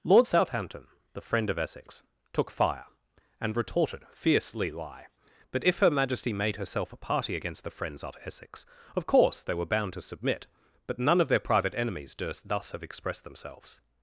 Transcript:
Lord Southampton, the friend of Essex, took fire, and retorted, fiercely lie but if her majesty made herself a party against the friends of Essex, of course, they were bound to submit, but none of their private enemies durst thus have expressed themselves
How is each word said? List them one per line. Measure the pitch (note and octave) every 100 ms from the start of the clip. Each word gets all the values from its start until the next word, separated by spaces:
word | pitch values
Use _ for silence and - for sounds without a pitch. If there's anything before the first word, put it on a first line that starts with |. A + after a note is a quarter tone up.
Lord | D3+ G3+
Southampton, | A#3+ E3+ D3 A#2 F2+ D2 - _ _
the | -
friend | - A#2 G#2+
of | E2
Essex, | D#2+ - - - _ _ _
took | - -
fire, | - F#2 C#2 B1 _ _ _ _ _
and | A2 G#2+
retorted, | A2+ E3+ D#3+ - -
fiercely | - E3 C#3 - A2+ F2+
lie | D#2 D2+ C2 - _ _ _ _
but | C3
if | F3+ -
her | F#3+
majesty | C#3+ C3+ B2+ B2
made | G2+ G#2+ G#2
herself | G2 G#2+ F#2
a | -
party | - D3 A#2
against | E2+ F2 E2
the | -
friends | - E2 D2
of | D2 -
Essex, | - - - - - - -
of | - -
course, | C4+ A2 -
they | -
were | F2
bound | E2+ G#2+ G2+
to | F#2
submit, | - E2 B2 A2+ - _ _ _ -
but | -
none | B2+ F3+
of | C#3+
their | A#2+
private | - G#2+ F#2
enemies | G#2+ A#2+ E2+ C#2
durst | - F2 D#2 G2
thus | G2+ -
have | E2+
expressed | D#2+ - F#2 F2
themselves | D2 C2+ D2 C2 - - _ _